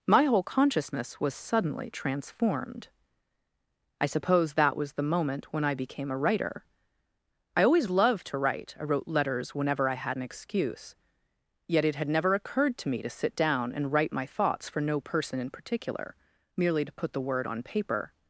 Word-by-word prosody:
My - - +8
whole 230 -10 +4
consciousness 225 - +1
was 140 -3 -1
suddenly 220 -10 -1
transformed. 140 - -3 1.1
I - - +3
suppose 175 -4 +2
that 150 -3 +5
was 145 -1 -4
the 145 - -2
moment 145 -3 -1
when 155 -1 0
I 145 -1 +2
became 135 +2 -6
a 130 - -2
writer. 210 +10 0 0.9
I - - +6
always 330 - +6
loved 200 +2 +4
to 140 - -4
write, 135 0 -1
I - - -8
wrote 145 -2 0
letters 140 -6 0
whenever 140 -1 +1
I 130 - +1
had 130 0 -4
an 130 - -5
excuse, 125 - -4 0.7
yet 160 -3 +3
it 155 -2 +2
had 155 0 -3
never 160 +5 +3
occurred 260 +6 0
to - - -5
me 120 -4 -2
to - - -5
sit - - -3
down 140 -7 +1
and 145 -2 -3
write 150 +1 +3
my 130 - -2
thoughts 200 +9 -1
for 150 - -3
no 150 0 0
person 140 -2 -2
in 125 +1 -5
particular, 235 - -6 0.4
merely 170 -5 +2
to - - -13
put 165 - -6
the 135 - -2
word 130 -2 -1
on 115 +1 -4
paper. 210 +9 -3
150 Hz, 185 wpm, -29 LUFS, 135-175 Hz, 1.1 s, My